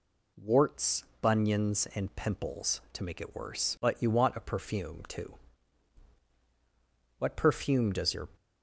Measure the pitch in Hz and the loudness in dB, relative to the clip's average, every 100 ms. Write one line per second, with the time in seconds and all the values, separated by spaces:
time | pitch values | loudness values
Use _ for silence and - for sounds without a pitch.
0 | _ _ _ - 101 123 147 - - - | _ _ _ -14 4 6 6 0 -4 -4
1 | - _ 113 110 107 104 104 104 - 107 | -6 _ 2 4 4 2 2 0 -2 -4
2 | 95 - 113 98 78 82 - - - - | -6 -4 -4 -4 -6 -4 -4 -6 -8 -8
3 | 90 87 - - 113 - - - 120 - | -8 -6 -10 -8 -10 -4 -6 0 -2 0
4 | 117 113 123 - - - - 104 78 82 | 0 4 2 0 -6 -6 -4 -6 -6 -10
5 | 82 - - - - _ _ _ _ - | -10 -10 -10 -14 -20 _ _ _ _ -20
6 | - _ _ _ _ _ _ _ _ _ | -20 _ _ _ _ _ _ _ _ _
7 | _ _ 135 - 156 - - 135 110 90 | _ _ -4 4 2 4 0 2 2 0
8 | 85 85 80 - _ _ | -2 -4 -10 -14 _ _